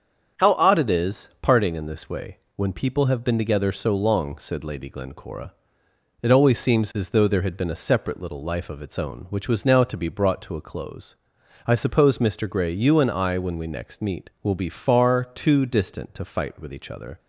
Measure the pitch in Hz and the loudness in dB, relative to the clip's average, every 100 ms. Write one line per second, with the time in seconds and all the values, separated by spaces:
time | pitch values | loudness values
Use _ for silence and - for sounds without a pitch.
0 | _ _ _ - 208 - 175 185 123 87 | _ _ _ 2 2 6 4 4 4 2
1 | 87 98 - _ - 123 98 82 78 78 | 0 -4 -14 _ 4 4 4 -2 -6 -8
2 | - 80 - - _ - 98 95 131 135 | -8 -10 -10 -16 _ -4 -4 -2 -2 0
3 | 131 127 120 113 110 104 98 - 117 98 | 0 0 0 0 2 2 2 0 -2 2
4 | 107 101 73 71 - 78 76 71 67 69 | 2 2 -2 -8 -8 -8 -6 -10 -10 -10
5 | 65 - 62 50 87 _ _ _ _ _ | -10 -12 -12 -10 -12 _ _ _ _ _
6 | _ _ 117 127 143 120 - 117 104 107 | _ _ 4 6 6 4 2 2 0 -4
7 | 92 113 104 95 95 90 87 80 - 123 | 0 2 4 2 -2 -4 -6 -4 0 0
8 | - - 87 71 78 87 - 71 71 - | 0 -8 -8 -8 -4 -6 -6 -12 -8 -6
9 | 73 62 90 101 - 113 131 131 123 92 | -6 -8 -8 -6 -2 0 4 4 4 -2
10 | 82 78 98 - - 80 - - 76 82 | -6 0 0 0 -8 -10 -8 -10 -10 -12
11 | - _ _ _ _ _ - 120 127 - | -18 _ _ _ _ _ -2 0 2 4
12 | 143 - 117 - 104 101 85 90 127 160 | 4 4 -2 -2 -4 -2 -2 0 2 2
13 | 127 90 92 90 90 82 82 69 - - | 2 0 -2 -2 -4 -4 -6 -8 -10 -6
14 | 104 90 - _ 104 92 87 - - 123 | -6 -6 -10 _ -4 -2 -4 -4 2 4
15 | 123 123 123 - 160 143 127 117 92 - | 4 2 -2 -2 2 2 2 0 0 -8
16 | - - - - 73 - 76 67 - 50 | -12 -10 -6 -4 -6 -8 -12 -12 -12 -12
17 | 57 82 | -12 -14